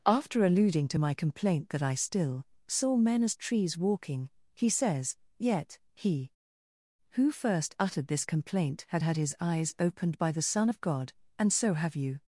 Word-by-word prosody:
After 235 +1 +4
alluding 180 -5 +4
to 160 - 0
my 150 -1 +2
complaint 160 +2 -1
that 150 -1 -3
I 135 -1 +1
still 135 -2 -1 0.2
"saw 265 -1 +2
men 235 0 +4
as 225 -3 +1
trees 190 -9 -1
walking," 165 -8 -2 0.2
he 235 -1 +2
says: 155 - +1 0.2
"Yet 220 -9 -1 0.2
he 150 -11 -2 0.8
who 265 +4 +3
first 200 - -1
uttered 185 -7 -1
this 145 -1 0
complaint 160 -1 -2
had 170 -2 -1
had 160 0 +1
his 150 -2 0
eyes 165 -2 -1
opened 175 -2 0
by 165 -1 +1
the 160 0 -3
Son 215 +7 +3
of 235 -2 0
God, 135 -7 -3 0.2
and 215 -1 +4
so 215 -3 +4
have 165 0 -2
you. 135 -1 -4
170 Hz, 175 wpm, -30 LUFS, 150-210 Hz, 0.8 s, After